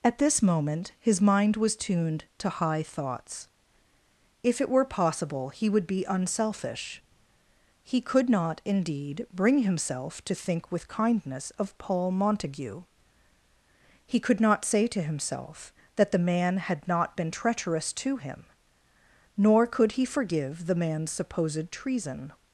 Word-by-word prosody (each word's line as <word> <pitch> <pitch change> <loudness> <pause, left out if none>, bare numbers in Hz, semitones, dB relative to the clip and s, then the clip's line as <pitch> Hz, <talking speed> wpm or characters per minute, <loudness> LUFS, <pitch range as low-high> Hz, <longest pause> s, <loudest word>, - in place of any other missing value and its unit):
At 240 -1 +4
this 295 0 +4
moment 165 -2 +1
his 220 -4 +3
mind 205 +1 +5
was 220 0 +2
tuned 165 -7 -2
to 195 - -1
high 160 -4 -1
thoughts. 145 -5 -7 1.0
If 245 +1 +2
it 275 - 0
were 260 +1 +5
possible 160 - -2
he 215 +9 -1
would 210 -2 +2
be 190 +1 -2
unselfish. 195 +3 -3 0.8
He 250 -1 0
could 260 +2 +2
not, 165 -9 +2
indeed, 170 -2 -3
bring 225 +10 +4
himself 165 - -2
to - - -1
think 175 -2 -4
with 175 -1 -5
kindness 200 - -1
of 200 -1 -4
Paul 185 -1 -1
Montague. 180 -7 -2 1.2
He 240 - +1
could 245 +1 +2
not 215 -2 +4
say 215 0 +4
to 215 -5 -3
himself 155 -3 -6 0.3
that 205 -1 +5
the 195 - +3
man 180 +1 +2
had 180 -5 -4
not 170 -1 0
been 170 -3 -3
treacherous 170 -7 -1
to 270 0 -2
him, - - -12 0.9
nor 215 +3 +7
could 225 -2 +2
he 260 0 +1
forgive 170 - -3
the 185 0 +1
man's 160 -2 -2
supposed 160 -3 -3
treason. 155 - -5
185 Hz, 145 wpm, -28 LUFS, 160-220 Hz, 1.2 s, nor